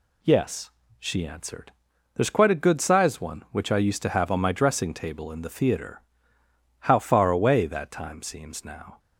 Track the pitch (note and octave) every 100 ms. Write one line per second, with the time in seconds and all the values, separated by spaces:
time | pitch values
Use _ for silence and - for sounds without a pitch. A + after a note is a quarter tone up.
0 | _ _ - B2 C#2+ - - _ _ _
1 | - F#2+ D#2+ D2+ - - - _ _ _
2 | _ - A#2 - G#3+ E3+ F3+ D#3 - F#3
3 | F3+ - D#2+ D#2 - G2+ - G#2 G2+ G2
4 | - F#2 F2+ F#2 F#2 F2 C#3 - F2 D#2+
5 | E2 D2+ D#2+ D#2+ E2 - C3 F2+ - -
6 | _ _ _ _ _ _ _ _ - A#2+
7 | - A2+ F#2+ F2+ A2+ C#3 D#2+ D#2 - -
8 | D#2 D#2+ - D2 D2+ D2+ - D#2 - -
9 | _